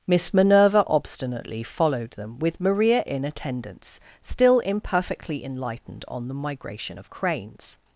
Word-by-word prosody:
Miss 180 +1 +6
Minerva 200 +2 +6
obstinately 125 -6 -1
followed 125 -3 -2
them, 110 +4 -12
with 165 +1 -2
Maria 210 +6 +3
in 135 -1 -5
attendance, 125 - -4 0.2
still 250 0 +4
imperfectly 180 -7 -3
enlightened 130 -3 -9
on 125 -1 -8
the 130 - -8
migration 140 -7 -8
of - - -18
cranes. - - -4
150 Hz, 130 wpm, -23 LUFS, 125-195 Hz, 0.2 s, Miss